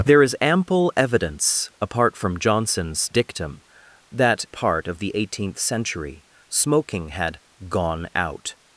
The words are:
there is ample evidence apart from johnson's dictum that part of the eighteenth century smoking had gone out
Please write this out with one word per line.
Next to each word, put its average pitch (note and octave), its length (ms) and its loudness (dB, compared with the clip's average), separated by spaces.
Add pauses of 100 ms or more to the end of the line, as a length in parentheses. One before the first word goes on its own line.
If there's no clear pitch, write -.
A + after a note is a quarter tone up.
there D3 200 8
is B2+ 180 2
ample F3+ 560 2
evidence G#2 720 0 (100)
apart A#2 360 0
from F2+ 240 -4
johnson's G#2+ 680 0
dictum D#2 540 -4 (500)
that A#2 360 2
part F2 400 -2
of F2 120 -8
the G2+ 160 -4
eighteenth G#2 420 -4
century F2 680 -6 (260)
smoking C#3 600 0
had D#2+ 300 -4 (280)
gone E2+ 480 -2
out - 420 -4 (200)